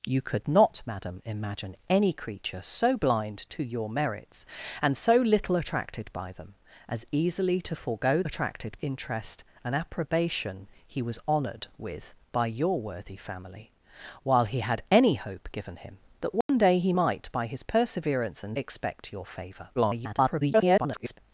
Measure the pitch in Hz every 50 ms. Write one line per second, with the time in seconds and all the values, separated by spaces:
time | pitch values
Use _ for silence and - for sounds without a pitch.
0 | - - 131 135 - - - 107 - - 147 190 214 - - - - 123 107 95
1 | - 92 90 92 _ 120 107 104 107 101 101 - - 95 90 - _ - 185 196
2 | 208 190 - - - - 101 95 - - - 92 - - - - - 247 262 214
3 | - 135 120 110 107 107 104 104 - _ - - 147 117 117 117 110 107 110 139
4 | 151 123 104 101 - _ - - - - - - - - - - - 143 139 -
5 | - 233 233 254 254 220 208 208 - - 180 175 - - - 131 - - - -
6 | 107 - - 95 92 92 92 - 85 92 98 _ _ _ - - - - 120 113
7 | - _ - 147 165 175 170 - 190 180 180 185 - - 165 - - 135 113 104
8 | - 127 143 170 190 - - - 143 - - - - 113 - - - 143 135 -
9 | - - 120 110 107 - - - - _ _ - - 123 127 151 160 - - -
10 | 156 - 165 165 170 170 - - - 104 95 95 95 - - - - - - 139
11 | 117 120 117 - - - 151 151 139 104 - 113 - - - - 110 104 80 -
12 | - - - _ _ _ - 120 117 117 110 117 151 185 190 135 107 104 87 90
13 | 87 - 95 95 - - 95 92 92 92 92 107 107 _ _ _ _ _ - -
14 | - - - - _ 135 131 123 120 101 123 127 98 113 117 113 - - 190 226
15 | 269 226 139 101 - 107 95 90 _ - - 107 - - 85 - - - 95 -
16 | _ _ - _ - - - 214 - - 285 240 214 185 180 185 175 190 175 180
17 | 170 139 101 - - - - 127 117 110 123 127 - - - 226 240 226 - 175
18 | 156 151 139 127 117 104 76 - - 101 110 143 127 - - - - 107 - -
19 | - - - 98 87 - - - 90 92 95 - 85 - _ 127 113 104 113 117
20 | 117 110 107 - 131 127 - 151 147 143 147 220 175 180 180 160 - 143 117 -
21 | - 123 - - _ _